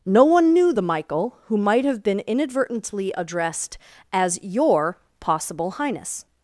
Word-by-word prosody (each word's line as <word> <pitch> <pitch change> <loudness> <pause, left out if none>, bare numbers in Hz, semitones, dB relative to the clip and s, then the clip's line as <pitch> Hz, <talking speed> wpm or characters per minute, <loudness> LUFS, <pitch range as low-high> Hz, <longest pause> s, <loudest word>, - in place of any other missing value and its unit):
No 215 +8 +7
one 330 +1 +6
knew 350 0 +5
the 205 - 0
Michael, 165 - -3
who 215 -1 0
might 205 +5 +3
have 270 -7 -1
been 205 -1 0
inadvertently 235 -6 -3
addressed 170 -2 -4 0.4
as 185 -1 +1
"your" 190 - +1 0.2
possible 165 +2 -3
"Highness." 290 +5 -5
205 Hz, 140 wpm, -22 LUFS, 175-260 Hz, 0.4 s, No